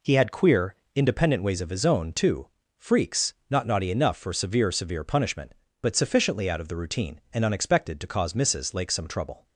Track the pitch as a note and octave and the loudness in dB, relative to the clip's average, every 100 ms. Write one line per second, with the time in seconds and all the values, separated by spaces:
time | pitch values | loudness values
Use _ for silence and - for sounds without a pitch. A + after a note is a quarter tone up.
0 | - C3+ B2 - F#3 G#2+ F#2 _ _ C#3 | 4 4 2 4 4 6 2 _ _ 2
1 | C3+ - E3 A#2 G2 F2+ E2+ F#2+ D3+ B2 | 2 4 2 2 0 -2 -4 0 2 2
2 | E2 - F#3 D2 - _ _ _ - A#3+ | 0 0 0 0 -6 _ _ _ 0 2
3 | - - - _ _ C#3+ A2+ G2+ F#2+ A2 | 2 -2 -4 _ _ -2 2 0 0 2
4 | C#3 F2 F#2+ E2+ F#2 A#2+ G2+ - E2+ E2+ | 0 0 -6 -6 0 2 2 0 -4 -6
5 | D2 D3 A2+ - C2+ - _ _ A#2+ - | -2 -2 -2 -6 -12 -20 _ _ -2 -2
6 | C3+ B3+ - G2+ F#2+ E2 D#2+ E2+ E2 - | 0 2 0 -2 -2 -2 -4 -6 -4 -4
7 | F2 - _ A#2 A2 G2+ - F3 - D2+ | -6 -8 _ -2 -2 -2 0 0 0 -10
8 | - G#2 E2+ G2 C#3 D2 - F#2+ F#2 - | -6 -4 -2 -2 -2 -2 -6 -6 -4 -6
9 | D#2+ - D2+ - _ | -6 -6 -8 -10 _